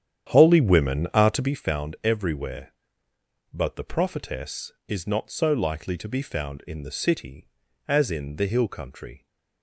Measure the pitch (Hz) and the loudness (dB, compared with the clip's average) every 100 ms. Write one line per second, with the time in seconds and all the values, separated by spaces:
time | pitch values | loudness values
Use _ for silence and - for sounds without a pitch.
0 | _ _ - - 165 170 110 85 69 71 | _ _ 2 8 8 8 6 4 4 -2
1 | 85 107 107 - 131 147 - 76 76 - | 0 4 4 2 -4 -4 -4 -4 -4 -4
2 | 110 110 95 71 69 62 - _ _ _ | -2 0 -2 -2 -4 -8 -12 _ _ _
3 | _ _ _ _ _ 82 82 - - - | _ _ _ _ _ -2 -2 -2 -4 -2
4 | 180 - - 65 - - - _ - 101 | -2 -4 -8 -10 -8 -10 -12 _ -8 -6
5 | 87 104 - - 156 143 82 80 - 87 | -2 -4 -4 -2 0 2 0 -2 -6 -6
6 | 104 131 - 78 71 71 - 80 71 - | -4 -6 -4 -6 -6 -10 -10 -10 -8 -4
7 | - 170 - 71 _ _ _ _ - 147 | -2 -2 -6 -18 _ _ _ _ -2 0
8 | 123 80 71 76 98 117 113 - 64 - | 2 -2 -4 -4 0 0 -2 -4 -12 -12
9 | - - _ _ _ _ | -16 -16 _ _ _ _